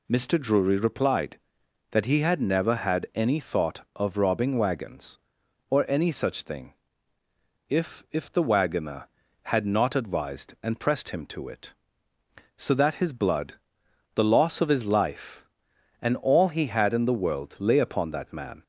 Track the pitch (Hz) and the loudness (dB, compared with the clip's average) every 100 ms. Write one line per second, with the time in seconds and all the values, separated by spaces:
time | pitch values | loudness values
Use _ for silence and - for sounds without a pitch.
0 | - 123 - 165 117 104 95 98 113 - | 0 0 2 0 4 4 4 2 0 2
1 | 135 113 71 - _ _ _ _ _ 110 | 2 2 -2 -10 _ _ _ _ _ -2
2 | 107 147 156 175 107 95 101 117 95 90 | 2 0 2 0 2 2 2 0 0 -2
3 | 85 - 113 151 - 98 82 - - - | -2 -2 0 0 -2 0 0 -4 -20 -6
4 | 101 98 98 90 127 127 101 82 - 62 | -4 2 2 2 0 0 0 -2 -8 -14
5 | - - _ _ _ _ _ 139 143 139 | -18 -18 _ _ _ _ _ 0 2 0
6 | 170 147 98 - - 73 64 _ _ _ | 0 0 -4 -4 -8 -10 -12 _ _ _
7 | _ _ _ _ _ _ _ 151 165 - | _ _ _ _ _ _ _ -2 -2 -14
8 | _ 156 - 185 143 101 90 85 76 69 | _ -8 -2 -2 2 2 2 -2 -4 -10
9 | - _ _ _ - 110 104 104 127 139 | -16 _ _ _ -2 0 2 0 2 0
10 | 110 87 71 69 - - 110 113 - 147 | -2 -4 -4 -8 -12 -8 -6 -2 0 -2
11 | - 87 73 - 65 - - _ _ _ | -4 -8 -8 -10 -10 -12 -18 _ _ _
12 | _ _ _ - _ - - 131 147 - | _ _ _ -20 _ -6 0 2 2 0
13 | 175 123 98 78 71 - _ _ _ _ | -4 0 0 0 -4 -14 _ _ _ _
14 | _ - 110 117 160 - 151 139 107 104 | _ 0 4 4 4 0 0 0 2 0
15 | 82 71 - - _ _ _ _ _ _ | 0 -4 -18 -20 _ _ _ _ _ _
16 | 120 123 - 147 185 156 139 107 104 117 | -4 -2 2 4 2 0 -2 0 2 2
17 | 120 117 90 71 71 - 101 139 123 101 | 0 0 -2 -4 -8 -4 2 2 2 -2
18 | 82 73 - 78 120 117 | -4 -6 -8 -12 -12 -12